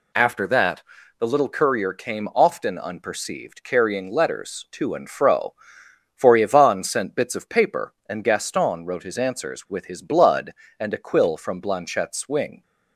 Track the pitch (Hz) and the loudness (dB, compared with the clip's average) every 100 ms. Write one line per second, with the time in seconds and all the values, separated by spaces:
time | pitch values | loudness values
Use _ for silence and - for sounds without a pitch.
0 | _ 107 120 - 95 127 92 78 _ - | _ 2 2 2 0 2 2 -2 _ -20
1 | - _ 117 143 131 - 143 123 95 92 | -20 _ -2 0 -2 0 0 0 -4 -6
2 | - 107 104 - 165 - 113 87 82 85 | -10 -8 -4 2 2 2 -6 -6 -10 -10
3 | 98 - - 71 60 - - 127 113 98 | -10 -10 -10 -10 -14 -20 -2 2 2 -2
4 | 95 127 156 53 - - - - 127 73 | -4 -2 -2 -2 -10 -14 -16 -6 -6 -6
5 | 69 - 135 87 - _ - - - _ | -10 2 4 4 0 _ -20 -20 -20 _
6 | _ _ 127 117 104 143 135 98 - 120 | _ _ 6 6 6 6 6 4 -4 -4
7 | 95 - 98 92 - 233 214 65 50 _ | -4 -4 -4 -6 -2 0 0 -2 -8 _
8 | - 107 110 107 - 190 156 85 85 90 | -10 -4 0 0 0 -2 -2 -2 -8 -8
9 | 92 101 127 123 65 64 - 92 - 90 | -8 -4 -4 -4 -10 -12 -8 -8 -8 -14
10 | 92 160 131 69 65 - - _ 107 104 | -2 4 4 4 -6 -20 -20 _ -8 -8
11 | - 165 95 80 - 92 101 92 87 - | -2 2 2 0 -8 -8 -4 -6 -4 -6
12 | 85 - - 147 110 - _ _ _ | -6 -8 -6 -4 -4 -10 _ _ _